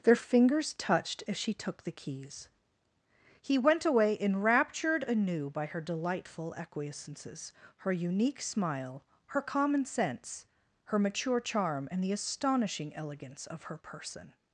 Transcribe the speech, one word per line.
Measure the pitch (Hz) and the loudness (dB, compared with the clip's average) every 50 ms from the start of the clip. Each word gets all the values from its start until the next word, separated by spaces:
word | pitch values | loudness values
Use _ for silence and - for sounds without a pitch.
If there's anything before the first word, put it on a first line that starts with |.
| - | 8
Their | 226 233 | 8 6
fingers | - - - - 247 247 254 285 311 285 - - | 6 6 4 6 8 8 8 6 2 -2 -4 -8
touched | - - - 185 165 175 - - - - | -6 2 2 2 2 2 -2 -10 -8 -6
as | - 202 | -8 -6
she | - - - 202 | -4 -4 -4 -6
took | - - 196 180 - _ | -4 -6 -8 -8 -6 _
the | 180 | -10
keys. | - - - 156 135 135 135 143 - - - - _ _ _ _ _ _ _ _ _ _ _ _ _ _ _ - - _ | -10 -8 -10 -10 -8 -8 -10 -14 -14 -16 -18 -20 _ _ _ _ _ _ _ _ _ _ _ _ _ _ _ -20 -20 _
He | - - 277 | -2 0 0
went | 269 226 302 320 330 - | 6 6 6 4 6 4
away | 330 277 226 214 208 214 - | 4 6 6 6 6 4 2
enraptured | 202 202 190 196 202 220 233 254 302 - - - - 320 320 320 - | 2 0 2 2 4 6 6 6 4 2 -2 -2 0 0 0 0 0
anew | - 240 220 202 185 175 160 143 139 | 0 0 2 2 2 0 -2 -2 -2
by | 143 156 151 | -2 -4 -4
her | 151 - 170 | -4 -4 -6
delightful | 156 170 170 160 165 175 185 180 - - - - 160 165 - | -4 -4 -4 -2 -2 -2 -4 -4 -6 -10 -12 -10 -8 -8 -8
acquiescences, | - 170 _ - 151 147 147 143 - - - 143 - - 117 113 - - - _ - - - _ | -10 -12 _ -6 -6 -6 -6 -8 -10 -12 -12 -14 -12 -12 -14 -12 -12 -14 -16 _ -20 -20 -20 _
her | _ - 190 | _ -4 -2
unique | 185 170 175 175 185 196 226 277 285 - | -2 -2 -2 -2 0 2 0 0 0 -4
smile, | - - - 220 185 165 143 135 131 127 131 139 _ _ _ _ _ | -10 -4 -2 -2 0 0 -2 -4 -6 -8 -10 -14 _ _ _ _ _
her | _ - 277 | _ -4 -4
common | 269 - - 277 277 285 285 285 262 | -4 -2 0 0 2 2 2 0 0
sense, | - - - 208 147 120 - - - - - - _ _ _ _ _ _ _ _ | -2 0 0 0 0 0 -6 -10 -14 -14 -14 -16 _ _ _ _ _ _ _ _
her | - 220 208 | 0 2 2
mature | 202 202 202 - - 262 247 240 | 2 2 0 -2 -2 0 0 0
charm, | 240 - - 214 190 165 147 139 139 - | -2 0 0 0 0 0 -2 -2 -4 -4
and | 180 185 185 | -2 -2 0
the | 190 | 0
astonishing | 202 208 - - - - - 269 269 254 226 180 - - 151 151 - | -2 -2 -4 -8 -6 -2 0 2 2 2 2 0 -2 -6 -8 -8 -8
elegance | 156 156 147 147 143 139 131 147 - - | -8 -8 -8 -8 -10 -12 -16 -14 -16 -12
of | - 165 156 - | -12 -12 -12 -10
her | - 160 | -10 -12
person. | 151 - - - 147 - - - - 92 - _ _ _ _ | -12 -12 -14 -14 -12 -12 -12 -12 -12 -16 -16 _ _ _ _